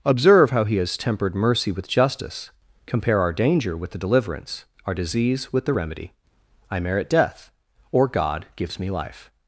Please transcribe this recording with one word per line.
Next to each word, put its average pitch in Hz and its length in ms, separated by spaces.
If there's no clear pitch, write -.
Observe 143 460
how 120 140
he 104 140
has 90 200
tempered 101 380
mercy 110 360
with 90 160
justice; - 640
compare 110 320
our 87 120
danger 110 460
with 85 140
the 92 80
deliverance, 95 680
our 98 80
disease 117 580
with 131 120
the 143 100
remedy. 85 400
I 92 80
merit 92 300
death, - 420
or 131 160
God 78 480
gives - 240
me 95 120
life. - 380